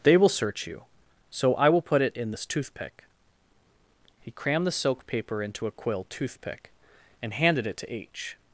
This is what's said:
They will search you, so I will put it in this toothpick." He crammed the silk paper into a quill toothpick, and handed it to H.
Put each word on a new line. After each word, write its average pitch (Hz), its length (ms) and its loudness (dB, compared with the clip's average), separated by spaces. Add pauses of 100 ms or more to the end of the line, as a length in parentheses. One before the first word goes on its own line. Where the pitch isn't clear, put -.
They 160 140 8
will 196 120 8
search - 380 -4
you, 82 160 -12 (460)
so 127 260 2
I 147 140 4
will 170 120 4
put 143 200 2
it 131 160 0
in 113 140 -4
this - 160 -8
toothpick." - 600 -8 (1160)
He - 100 -14
crammed 156 360 -2
the 175 40 0
silk - 360 -2
paper 107 360 -4
into 104 240 -6
a 104 40 -2
quill 98 380 -4
toothpick, - 640 -8 (500)
and 113 120 -8
handed 147 320 2
it 101 140 -6
to - 140 -10
H. - 440 -10 (160)